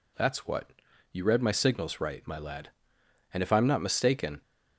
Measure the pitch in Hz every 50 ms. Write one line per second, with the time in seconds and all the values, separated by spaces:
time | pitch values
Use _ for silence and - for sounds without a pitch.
0 | _ _ _ - 120 135 - - - - 76 - - _ _ _ _ _ _ _
1 | _ _ - 90 90 104 110 123 127 110 101 - - - - - 85 76 - -
2 | 80 76 71 69 _ 82 80 78 76 73 71 71 73 - _ _ _ _ _ _
3 | _ _ _ _ _ _ - 92 92 - 113 107 117 131 147 - 92 95 - -
4 | - 127 135 135 - 147 147 143 _ _ _ _ _ _ _